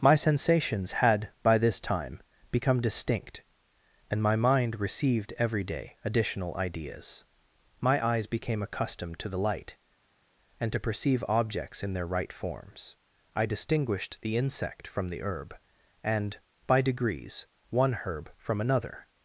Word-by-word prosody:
My 135 Hz, +3 st, +10 dB
sensations 150 Hz, -, +4 dB
had, 110 Hz, -3 st, +4 dB
by 115 Hz, -1 st, +7 dB
this 115 Hz, -1 st, +4 dB
time, -, -, -3 dB, 0.3 s
become 125 Hz, +1 st, +2 dB
distinct, 115 Hz, -3 st, +1 dB, 0.7 s
and 105 Hz, -, 0 dB
my 105 Hz, 0 st, +4 dB
mind 120 Hz, -1 st, +3 dB
received 110 Hz, +1 st, +1 dB
every 115 Hz, -4 st, +1 dB
day -, -, -7 dB
additional 100 Hz, -6 st, 0 dB
ideas. 85 Hz, -5 st, -5 dB, 0.6 s
My 130 Hz, 0 st, +4 dB
eyes 115 Hz, -2 st, +2 dB
became 115 Hz, -1 st, -3 dB
accustomed 85 Hz, -4 st, -4 dB
to 105 Hz, -, -5 dB
the 95 Hz, -, -5 dB
light, 105 Hz, +1 st, -2 dB, 0.8 s
and 115 Hz, -1 st, -2 dB
to -, -, 0 dB
perceive 125 Hz, +3 st, +1 dB
objects 110 Hz, -2 st, 0 dB
in 100 Hz, -, -3 dB
their 90 Hz, -2 st, -3 dB
right 90 Hz, +1 st, -2 dB
forms; -, -, -8 dB, 0.4 s
I 110 Hz, +1 st, +3 dB
distinguished 115 Hz, -2 st, 0 dB
the 110 Hz, +1 st, -2 dB
insect 135 Hz, +3 st, -1 dB
from 90 Hz, -3 st, -4 dB
the 85 Hz, -, -7 dB
herb, -, -, -5 dB, 0.5 s
and, 105 Hz, -1 st, -1 dB, 0.3 s
by 130 Hz, 0 st, +7 dB
degrees, 125 Hz, -, -1 dB, 0.2 s
one 130 Hz, +2 st, +4 dB
herb 95 Hz, -9 st, -5 dB
from 110 Hz, -2 st, -3 dB
another. 125 Hz, 0 st, -1 dB
110 Hz, 140 wpm, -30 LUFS, 100-125 Hz, 0.8 s, My